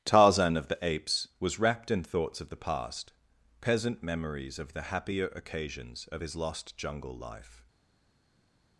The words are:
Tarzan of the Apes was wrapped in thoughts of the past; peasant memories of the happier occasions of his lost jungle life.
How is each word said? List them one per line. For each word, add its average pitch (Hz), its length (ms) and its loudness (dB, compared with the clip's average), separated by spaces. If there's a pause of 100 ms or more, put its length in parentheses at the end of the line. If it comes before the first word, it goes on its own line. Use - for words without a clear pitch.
Tarzan 98 520 8
of 73 100 -4
the - 140 -4
Apes - 460 -2 (120)
was 90 200 -2
wrapped 113 320 0
in 95 120 0
thoughts - 380 -2
of 73 100 -12
the 71 80 -12
past; 64 560 -6 (480)
peasant 117 420 0
memories 78 560 -4
of 76 140 -10
the 76 100 -8
happier 95 520 -2
occasions 71 760 -8
of 85 120 -6
his 78 140 -6
lost 80 420 -6
jungle 67 400 -8
life. - 480 -14 (1160)